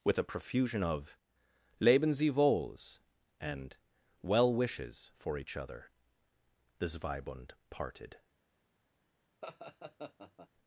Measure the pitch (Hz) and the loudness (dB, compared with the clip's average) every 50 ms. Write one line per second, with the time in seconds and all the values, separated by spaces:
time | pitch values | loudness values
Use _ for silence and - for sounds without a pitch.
0 | _ 131 123 - 90 - - 87 - - - 127 131 120 117 107 92 82 80 73 | _ 2 2 2 0 -2 -6 -8 -8 -2 0 0 0 0 0 0 0 0 0 -2
1 | 73 - - _ _ _ _ _ _ _ _ _ _ _ _ _ 107 117 127 139 | -4 -12 -18 _ _ _ _ _ _ _ _ _ _ _ _ _ 6 8 8 8
2 | 151 156 147 135 151 151 127 135 147 143 117 87 69 57 53 - - - - - | 6 2 2 2 2 2 4 6 6 6 6 4 0 -4 -10 -12 -14 -16 -16 -18
3 | _ _ _ _ _ _ _ _ 78 76 71 69 67 65 - _ _ _ _ _ | _ _ _ _ _ _ _ _ -8 -6 -6 -6 -10 -12 -14 _ _ _ _ _
4 | _ _ _ _ - 85 101 117 123 123 120 113 123 117 - - 67 58 - - | _ _ _ _ -2 2 6 6 6 6 4 2 0 0 -2 -8 -10 -12 -12 -14
5 | - - _ - - 82 73 73 71 - - 76 67 62 62 60 - - _ _ | -16 -16 _ -8 -6 -4 -4 -4 -6 -8 -8 -8 -8 -8 -12 -16 -16 -20 _ _
6 | _ _ _ _ _ _ _ _ _ _ _ _ _ _ _ _ 90 85 80 80 | _ _ _ _ _ _ _ _ _ _ _ _ _ _ _ _ -4 -4 -2 -4
7 | - 78 71 69 69 71 67 65 64 - - _ _ _ - - 76 65 - - | -4 -4 -6 -6 -6 -10 -10 -12 -14 -16 -20 _ _ _ -8 -8 -8 -8 -8 -12
8 | 55 - - - _ _ _ _ _ _ _ _ _ _ _ _ _ _ _ _ | -16 -16 -18 -20 _ _ _ _ _ _ _ _ _ _ _ _ _ _ _ _
9 | _ _ _ _ _ _ _ _ - 170 165 _ - - - _ 175 147 _ _ | _ _ _ _ _ _ _ _ -18 -18 -16 _ -18 -18 -18 _ -18 -18 _ _
10 | 151 143 _ _ 101 92 _ - 170 _ _ _ _ | -16 -16 _ _ -20 -20 _ -20 -20 _ _ _ _